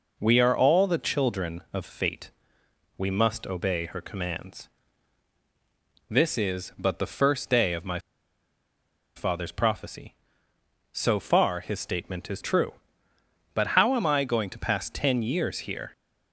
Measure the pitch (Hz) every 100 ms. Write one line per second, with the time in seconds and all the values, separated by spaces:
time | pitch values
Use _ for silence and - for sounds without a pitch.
0 | _ _ 107 120 123 - 135 175 196 165
1 | - - 131 101 85 85 - 95 - -
2 | 87 - - _ _ _ _ _ _ -
3 | 95 98 113 104 - 90 95 87 82 90
4 | - 101 90 82 - - - _ _ _
5 | _ _ _ _ _ _ _ _ _ _
6 | _ 113 165 - 98 92 - - 95 -
7 | 95 - 139 139 - 123 95 85 92 87
8 | _ _ _ _ _ _ _ _ _ _
9 | _ - 98 87 87 - 113 104 - -
10 | - _ _ _ _ _ _ _ _ -
11 | - 104 - 175 135 87 - 101 - 90
12 | - 90 - 98 - 185 117 - _ _
13 | _ _ _ _ _ - 104 - 220 262
14 | 170 147 135 117 101 - - 101 - -
15 | 143 127 113 170 117 - - - 55 _
16 | _ _ _